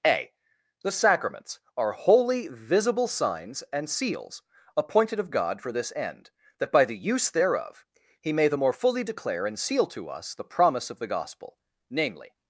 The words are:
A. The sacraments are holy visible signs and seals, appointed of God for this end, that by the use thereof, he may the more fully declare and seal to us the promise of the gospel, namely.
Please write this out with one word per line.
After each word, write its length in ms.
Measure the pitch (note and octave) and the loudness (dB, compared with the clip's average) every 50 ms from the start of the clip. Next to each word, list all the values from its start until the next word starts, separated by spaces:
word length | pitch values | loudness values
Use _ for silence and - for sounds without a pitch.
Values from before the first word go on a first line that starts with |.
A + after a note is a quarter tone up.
| - | 4
A. 260 | D#3 A#2 D2 B1 - _ _ _ _ _ _ _ _ _ _ - | 2 2 2 -2 -10 _ _ _ _ _ _ _ _ _ _ -6
The 80 | G3 | -4
sacraments 680 | F#3+ - - G#3 F#3 D3 - G2+ - - - - - _ _ _ _ | -2 2 4 4 4 4 0 -6 -6 -8 -14 -16 -18 _ _ _ _
are 140 | - A2+ G#2+ | -2 -2 -2
holy 560 | G2 - - - G#3 B3+ B3 A#3+ B3+ B3 A3 | -2 0 6 6 6 8 6 2 -2 -2 -4
visible 600 | - B2+ A2+ A2+ A2 E3 G#3 G3+ A#3+ G#3 A#3 B3 | -8 -12 -16 -2 2 2 2 2 2 0 0 -2
signs 540 | A3 - - D3+ G#2+ F2 D#2+ E2+ G2+ C3+ - - _ - | -2 -2 -2 -2 -2 -2 -4 -8 -10 -12 -12 -10 _ -6
and 160 | D3 D3+ D3 | -6 -4 -4
seals, 520 | - - C4+ A#3 A2 C#2 G#1 - - - _ _ _ _ _ _ _ | -4 -4 -2 -2 -4 -6 -8 -12 -16 -20 _ _ _ _ _ _ _
appointed 440 | - G3+ - - G#3+ A3+ A3 A3+ G3+ | -2 -2 4 4 4 4 4 -2 -6
of 100 | G3 E3 | -6 -2
God 320 | C3+ A2+ F2 F2 G2+ G2+ | -2 -2 0 0 -4 -4
for 100 | - B2+ | -6 -6
this 220 | A2 A#2+ A2+ - - | -4 -4 -6 -4 -6
end, 360 | D3+ B2+ F2 C#2 G1+ _ - _ _ _ _ _ | -6 -6 -6 -8 -10 _ -20 _ _ _ _ _
that 140 | _ G#2+ - | _ -4 4
by 140 | - D3+ C3+ | 6 4 6
the 120 | G#2+ A#2 | 4 0
use 320 | G2 F2+ F#3 B3 B3+ - - | -6 -4 -2 -2 0 -2 -2
thereof, 560 | - E3 F3 F#3+ C#3+ D#2+ A1 G1+ - - _ _ _ _ _ _ _ _ | 0 0 2 2 0 -2 -4 -8 -16 -20 _ _ _ _ _ _ _ _
he 140 | _ D#3 D#3 | _ -2 2
may 140 | D#3 D3+ | 4 4
the 100 | D3 D3 | 4 4
more 180 | C#3+ C3+ C3 | 2 2 0
fully 340 | B2 - - B3+ A#3+ B3+ A#3 | 0 2 0 0 2 2 -4
declare 420 | A3 A3 - - A#2 F2+ F2 F#2+ | -4 -8 -6 -4 -4 -2 -2 -2
and 140 | G#2+ G#2+ - | -4 -4 -6
seal 260 | - - C4+ C#4 F#3 - | -4 -2 0 0 0 0
to 200 | - A2+ F2 D2 | -2 -10 -10 -8
us 260 | C2 D#2 - - - | -10 -10 -12 -14 -12
the 100 | - - | -12 -14
promise 460 | _ - - F3 E3 C3 B2 - - | _ 2 4 4 4 4 0 -6 -6
of 100 | A#2 _ | -8 _
the 80 | A#2 G2 | -6 -4
gospel, 500 | G2+ E2+ D2 - - _ - - _ _ _ _ _ _ _ _ | -4 -4 -4 -8 -12 _ -18 -18 _ _ _ _ _ _ _ _
namely. 460 | B2 D3+ D#3 B2+ F2 C#2+ A#1 - _ _ _ | -2 -2 -2 -2 -4 -10 -20 -20 _ _ _